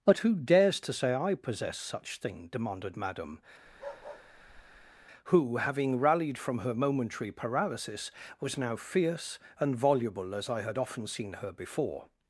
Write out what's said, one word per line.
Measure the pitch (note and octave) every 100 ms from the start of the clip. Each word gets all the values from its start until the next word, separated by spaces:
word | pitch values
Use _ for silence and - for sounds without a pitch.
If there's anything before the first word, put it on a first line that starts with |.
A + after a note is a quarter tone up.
'But | - F#3+
who | A3+
dares | G3+ B2 F3 G3 -
to | -
say | B2+ C3
I | B2+ F3+
possess | F#3+ - G#2+ F2 -
such | - G#2 - -
thing?' | A#2+ F2 E2+
demanded | - A2+ F#2+ G2 G2
Madame, | G2 F2+ D2+ D#2 - - - - C#5 - - - - - - - - - - - - -
who, | - F3+ B2+ A#2
having | A#2+ C#3 C3+ B2
rallied | D3 E3+ D#3+ C3
from | - B2
her | A#2
momentary | A2+ C#3+ C#3 A2+ - G#2+
paralysis, | - A#2+ C3 G3 A2+ - G#2 - - - -
was | C#3 C#3
now | B2 A2+
fierce | - F#3+ E3 E3 - - - -
and | C#3+
voluble | B2 C#3 C#3 A#2 G2 F#2
as | G2+ G2+
I | A2+
had | G#2 A#2+
often | B2 - G#2+
seen | - G#2 F2
her | G2+
before. | F2+ F2+ - A#2+ C#2 - _